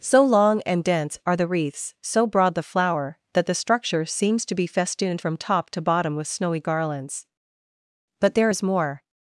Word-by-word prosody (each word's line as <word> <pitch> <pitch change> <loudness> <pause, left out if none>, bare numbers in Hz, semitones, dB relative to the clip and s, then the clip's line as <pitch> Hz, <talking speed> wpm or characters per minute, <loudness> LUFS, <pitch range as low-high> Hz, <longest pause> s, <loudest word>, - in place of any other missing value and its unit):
So 260 +1 +7
long 215 -4 +5
and 175 -1 0
dense 160 -4 -1
are 180 0 +3
the 175 - +1
wreaths, 165 -5 -3
so 225 +1 +2
broad 190 -5 +3
the 170 - -2
flower, 165 -4 -1
that 180 -3 +2
the 180 - -1
structure 180 -3 0
seems 210 +7 0
to 205 - -4
be 185 -2 0
festooned 180 0 -2
from 165 -1 -4
top 180 -1 -1
to 185 -4 -6
bottom 165 -2 0
with 155 0 -6
snowy 165 -1 -2
garlands. 150 -3 -4 0.9
But 200 0 +3
there 225 -1 +4
is 210 -4 +1
more. 170 -8 -1
180 Hz, 190 wpm, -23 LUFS, 160-200 Hz, 0.9 s, So